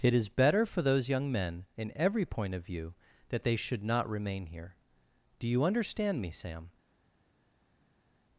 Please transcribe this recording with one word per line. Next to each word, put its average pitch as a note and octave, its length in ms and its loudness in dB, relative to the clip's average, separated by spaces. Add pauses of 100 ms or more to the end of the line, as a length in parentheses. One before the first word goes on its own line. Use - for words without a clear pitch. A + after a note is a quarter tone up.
It B2 140 6
is A2+ 140 4
better E3 360 4
for - 160 -2
those C3+ 280 4
young C#3 220 0
men, F2+ 340 -2 (120)
in A2 180 -4
every G3 300 0
point G2 300 -4
of F2 100 -6
view, E2 300 -6 (340)
that A#2+ 140 -4
they A#2 120 2
should A2 280 -4
not A2+ 260 0
remain G2+ 380 -4
here. E2+ 280 -12 (640)
Do A#2 100 -4
you B2 160 2
understand G3+ 580 0
me, F2 100 -4
Sam? E2 400 -10 (1700)